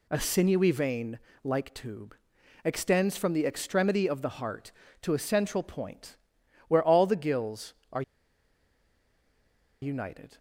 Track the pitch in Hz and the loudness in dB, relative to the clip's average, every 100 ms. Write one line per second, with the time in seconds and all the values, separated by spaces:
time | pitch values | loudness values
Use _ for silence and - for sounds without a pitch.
0 | _ 147 - - 185 185 185 135 139 120 | _ -4 0 2 4 6 4 4 -2 -2
1 | 117 113 - _ 135 131 139 - 120 107 | -6 -10 -16 _ -2 -2 -4 -14 -12 -12
2 | 104 - _ _ _ - 160 - - 185 | -16 -20 _ _ _ -6 -4 -4 2 2
3 | 196 - 185 160 139 - - 190 190 202 | 2 0 -2 0 -2 -4 -2 0 2 2
4 | 185 139 131 - 117 104 - _ - _ | 0 -2 -6 -6 -8 -8 -14 _ -20 _
5 | - 147 - 208 202 190 - - 98 - | -2 -2 2 0 0 -4 -6 -10 -10 -12
6 | - - _ _ _ _ _ 160 160 170 | -20 -20 _ _ _ _ _ 2 6 6
7 | 190 202 147 131 110 107 - _ _ 131 | 6 2 0 0 -2 -8 -14 _ _ -6
8 | 135 _ _ _ _ _ _ _ _ _ | -6 _ _ _ _ _ _ _ _ _
9 | _ _ _ _ _ _ _ _ 139 139 | _ _ _ _ _ _ _ _ -6 -6
10 | 95 - - - | -8 -12 -20 -20